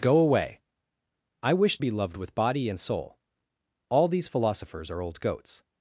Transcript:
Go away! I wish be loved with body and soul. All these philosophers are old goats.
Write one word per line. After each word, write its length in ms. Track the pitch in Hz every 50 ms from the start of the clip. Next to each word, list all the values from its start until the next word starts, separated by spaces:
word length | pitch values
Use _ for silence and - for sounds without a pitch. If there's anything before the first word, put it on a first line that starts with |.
Go 160 | - 123 139
away! 440 | 160 165 151 135 104 80 64 - _ _ _ _ _ _ _ _ _ _ _ _ _ _ _ _ _ -
I 100 | 127 165
wish 240 | 185 202 202 -
be 140 | - 147 123
loved 240 | 107 104 101 87 85
with 180 | 95 92 - _
body 360 | 110 110 120 131 143 131 110
and 100 | 95 90
soul. 380 | - - 113 85 71 - - _ _ _ _ _ _ _ _ _ _ _ _ _ _ _
All 180 | 123 139 170
these 220 | 170 175 185 170 -
philosophers 600 | - 127 113 110 101 - - - - 82 82 87
are 120 | 85 87
old 180 | 90 87 82 -
goats. 440 | - 110 87 - _ - - - _ _ _ _